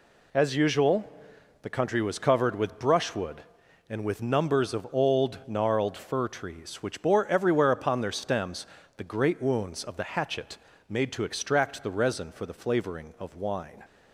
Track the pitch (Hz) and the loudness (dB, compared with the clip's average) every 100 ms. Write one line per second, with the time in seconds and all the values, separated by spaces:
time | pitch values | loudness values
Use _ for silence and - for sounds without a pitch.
0 | _ _ _ 139 147 135 151 139 139 196 | _ _ _ 2 2 4 4 4 4 4
1 | 208 - - - _ _ 104 - 123 117 | -2 -18 -20 -20 _ _ -6 -2 0 2
2 | 104 92 143 127 123 104 104 - 123 165 | 0 0 4 4 2 0 -2 0 2 2
3 | - 104 82 76 - _ _ _ _ 110 | 2 -4 -6 -8 -18 _ _ _ _ -4
4 | 104 98 117 135 160 139 127 110 - 131 | -4 -4 0 2 2 2 0 -4 -2 2
5 | 135 135 135 - - 104 110 110 101 - | 4 4 2 -2 -4 0 2 2 0 -4
6 | - 131 120 - 92 82 80 - 101 - | -4 -2 -2 -6 -12 -12 -14 -10 -8 -4
7 | 160 208 202 180 190 151 139 127 139 123 | 2 2 4 2 4 6 4 4 0 0
8 | 107 - - 123 92 90 - - - - | -2 -4 -2 0 0 -8 -14 -20 -20 -16
9 | 92 107 143 175 131 123 92 80 - 101 | -8 0 0 2 0 0 -2 -8 -10 -8
10 | - - 151 - - - - - _ 107 | -4 -4 -4 -8 -10 -18 -20 -20 _ -2
11 | 131 - 98 - - 143 135 - 104 95 | -2 -2 -6 -6 0 0 0 -4 -6 0
12 | 127 117 82 - 90 85 120 120 98 82 | 0 0 -10 -10 -12 -8 0 0 -2 -10
13 | 78 - 90 87 101 98 76 - - _ | -12 -12 -14 -6 -4 -4 -8 -16 -20 _
14 | _ | _